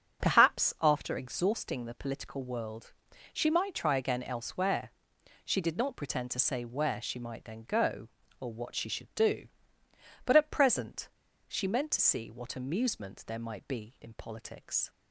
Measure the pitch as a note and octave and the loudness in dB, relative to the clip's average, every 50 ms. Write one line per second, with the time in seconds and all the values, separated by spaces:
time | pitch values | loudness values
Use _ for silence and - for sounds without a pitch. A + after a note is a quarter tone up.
0 | _ _ _ _ - D#3+ - - D3 - - - - - - _ - D#3 D3+ D3 | _ _ _ _ 2 6 8 8 8 8 6 0 -2 -2 0 _ 6 6 6 4
1 | - - D#3 - C3 B2 - - F3 G3 A3+ - - - D3 B2+ A#2+ A#2 A#2 _ | 0 -4 -4 -4 -4 -6 -4 0 2 2 2 0 -4 -6 -6 -4 -4 -6 -8 _
2 | - C#3 C3+ - - - - C#3 C3 B2 B2 A#2+ A2+ A2 A2 A2+ - - - _ | -4 -4 -4 -4 -6 -8 -6 -6 -4 -2 -4 -4 -4 -4 -6 -8 -12 -14 -20 _
3 | _ _ - - - - _ - - D4+ D#4 E4+ G4 G4+ - - - D#3 C#3 C3+ | _ _ -20 -20 -20 -10 _ 0 2 4 4 4 2 0 -4 0 2 2 2 2
4 | C3 - B2 B2 - - B2+ A#2+ - - - - F#3 G3 F3 A#2 A2+ - _ _ | 2 0 0 0 -2 -4 -4 -4 -6 -6 -2 0 2 2 2 0 -2 -8 _ _
5 | _ _ _ _ _ - - - _ - - G3 D#3+ E3+ D#3 F3+ B3+ C#4+ - - | _ _ _ _ _ -20 -20 -20 _ -2 -2 0 0 0 0 0 -2 -2 -2 -6
6 | D3 - - C#3+ B2 B2 - - - - D3 B2 A#2+ A#2 A#2+ C#3 D3+ C#3+ A2 G#2+ | -6 -2 -2 -2 -2 -2 -2 -2 -2 0 -2 -4 -4 -4 -2 0 0 0 0 -2
7 | - - - B2 A#2+ A#2+ A2+ A2 - - A2 A2+ A2+ - G3+ A3+ G#3 A#2+ - A2 | -4 -6 -6 -6 -6 -6 -8 -8 -10 -12 -12 -12 -6 -2 2 2 2 2 0 -4
8 | A2+ - _ _ _ _ - _ C3+ A#2+ A2 A2+ A#2+ B2+ - - - A2 - - | -12 -14 _ _ _ _ -12 _ -8 -8 -4 -6 -8 -6 -6 -6 -4 -4 -6 -6
9 | - - _ - A3 G#3+ C3+ A2+ - - _ _ _ _ _ _ _ _ _ _ | -8 -10 _ 4 4 4 4 0 -6 -16 _ _ _ _ _ _ _ _ _ _
10 | - - - - - - B3+ D4+ - _ - - C#4+ B3+ - - A2+ G#2+ - - | -20 -20 -20 -8 0 6 6 6 6 _ 2 4 4 4 4 0 -4 -6 -8 -12
11 | - - _ _ _ _ _ _ _ _ - - - F#3 G#3 B3+ D4+ D4+ - - | -12 -12 _ _ _ _ _ _ _ _ -6 -2 -2 0 0 0 0 0 0 2
12 | - - - A#2 A2+ A#2 A2+ A#2 A#2+ - - C3 B2+ C3+ D#3 G#3+ B3+ A#3+ - - | 2 2 2 0 -4 -6 -8 -10 -8 -6 -6 -4 -2 0 0 2 0 0 -2 -4
13 | G#2 G2 G2 - - - A2+ A2+ A#2 A#2 A2 F#2 - - C#3 A#2 G#2+ A2+ _ _ | -8 -10 -10 -12 -8 -6 -6 -4 -4 -6 -6 -8 -6 -6 -6 -6 -6 -10 _ _
14 | - A#2 A2 - - A#2+ A2 A2+ _ - - - _ - - - - - _ _ | -16 -14 -14 -12 -10 -8 -10 -8 _ -12 -14 -14 _ -6 -4 -4 -4 -6 _ _
15 | _ _ | _ _